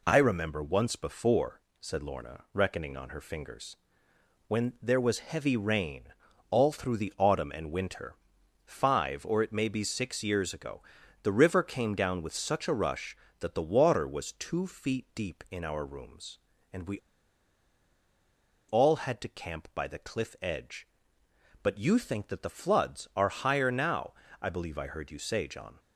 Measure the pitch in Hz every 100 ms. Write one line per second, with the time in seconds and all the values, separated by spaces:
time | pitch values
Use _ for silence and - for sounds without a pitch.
0 | - 127 135 90 80 76 76 95 117 -
1 | 76 - 117 107 62 - _ _ - 76
2 | 71 67 60 62 _ 98 98 - 76 67
3 | 65 73 - 80 71 - - - _ _
4 | _ _ _ _ _ 113 120 - 110 127
5 | 120 - - 156 143 120 101 107 82 65
6 | - - _ _ _ 113 143 - 131 110
7 | 101 - 98 95 73 76 78 87 95 -
8 | - - _ _ _ _ _ - 135 127
9 | 67 73 90 110 110 107 110 107 101 -
10 | 127 - 104 104 90 - - - - -
11 | - _ 107 98 170 185 - - 110 101
12 | 92 92 78 - - 156 - 127 80 64
13 | - - _ _ 92 - 80 110 165 120
14 | 69 71 - - - 165 185 - 139 131
15 | _ - 98 80 - 90 80 76 71 69
16 | 62 - - - _ _ _ 98 85 98
17 | _ _ _ _ _ _ _ _ _ _
18 | _ _ _ _ _ _ _ 113 143 156
19 | - 120 - - - 82 - - 71 78
20 | - - 113 - 92 73 64 - - _
21 | _ _ _ _ _ - 104 101 120 233
22 | - 110 - 95 - - 170 202 69 71
23 | - - 98 - 131 139 131 123 156 107
24 | - - - - 92 87 85 71 69 78
25 | 76 76 - 110 71 62 52 - _